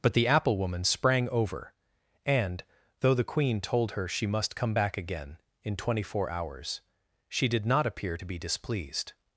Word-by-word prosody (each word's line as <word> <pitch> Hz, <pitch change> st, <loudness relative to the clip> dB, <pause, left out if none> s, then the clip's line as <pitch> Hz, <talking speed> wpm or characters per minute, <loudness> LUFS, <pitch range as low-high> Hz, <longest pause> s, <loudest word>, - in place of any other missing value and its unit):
But 120 Hz, -, +4 dB
the 120 Hz, 0 st, +5 dB
apple 150 Hz, -6 st, +5 dB
woman 90 Hz, -2 st, -2 dB
sprang 130 Hz, +5 st, +4 dB
over, 110 Hz, -6 st, -2 dB, 0.5 s
and, 110 Hz, -11 st, +1 dB, 0.4 s
though 130 Hz, 0 st, +6 dB
the 125 Hz, -1 st, +2 dB
Queen 130 Hz, -7 st, 0 dB
told 115 Hz, +2 st, +1 dB
her 95 Hz, -2 st, -4 dB
she 90 Hz, +5 st, -1 dB
must 105 Hz, +1 st, 0 dB
come 115 Hz, -3 st, -1 dB
back 105 Hz, -3 st, +1 dB
again 85 Hz, -5 st, -7 dB, 0.3 s
in 105 Hz, -2 st, -3 dB
twenty 110 Hz, +2 st, -1 dB
four 100 Hz, -2 st, -3 dB
hours, 85 Hz, -1 st, -5 dB, 0.5 s
she 130 Hz, -, +2 dB
did 115 Hz, -2 st, 0 dB
not 135 Hz, +5 st, +4 dB
appear 95 Hz, -6 st, -3 dB
to 85 Hz, -, -9 dB
be 90 Hz, -1 st, -6 dB
displeased. 85 Hz, -, -3 dB
105 Hz, 180 wpm, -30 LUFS, 90-120 Hz, 0.5 s, though